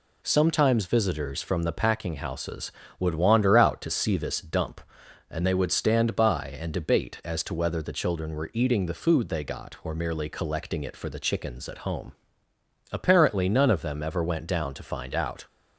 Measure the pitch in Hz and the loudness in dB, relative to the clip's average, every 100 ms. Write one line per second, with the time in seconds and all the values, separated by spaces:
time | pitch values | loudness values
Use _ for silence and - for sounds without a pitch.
0 | _ _ - - 160 160 139 117 101 120 | _ _ 0 4 4 4 4 4 2 2
1 | 95 78 69 67 - 87 82 - 113 110 | 2 -2 -4 -6 -2 0 0 0 0 0
2 | 90 73 78 69 - - - - - - | -4 -4 -6 -6 -8 -8 -12 -14 -20 -2
3 | 90 80 92 110 98 113 95 - - - | -2 4 6 6 6 6 6 2 -6 -4
4 | - 92 - - 80 92 82 - - - | 0 0 -2 -6 -2 -2 -2 -8 -20 -20
5 | - - _ 80 90 92 90 - 110 113 | -20 -20 _ -2 0 2 0 0 2 2
6 | 113 104 110 80 69 71 80 82 78 120 | 2 2 2 2 -4 -6 -4 -4 0 0
7 | 64 - 82 82 - 82 85 82 78 76 | 0 -10 -6 -6 -4 -2 0 0 -4 -4
8 | 95 85 80 76 80 113 123 113 87 85 | -2 -2 -4 -6 -4 -2 2 2 0 -2
9 | - 156 92 82 73 60 55 - 80 78 | 2 2 2 -4 -4 -8 -10 -10 -6 -4
10 | 82 80 76 - 76 76 - 82 71 - | -2 -2 -4 -4 -4 -4 -4 -6 -6 -6
11 | 80 69 - 98 76 65 - - 98 80 | -8 -4 -4 -4 -4 -8 -12 -8 -6 -6
12 | 52 - _ _ _ _ _ _ _ - | -8 -18 _ _ _ _ _ _ _ -4
13 | - 185 147 98 92 113 139 87 80 73 | 4 6 6 4 2 4 4 2 0 -4
14 | 78 82 82 80 - 87 73 69 - 65 | -2 -2 0 -2 -2 -2 -2 -6 -8 -8
15 | 64 80 69 - - _ _ | -4 -2 -2 -6 -18 _ _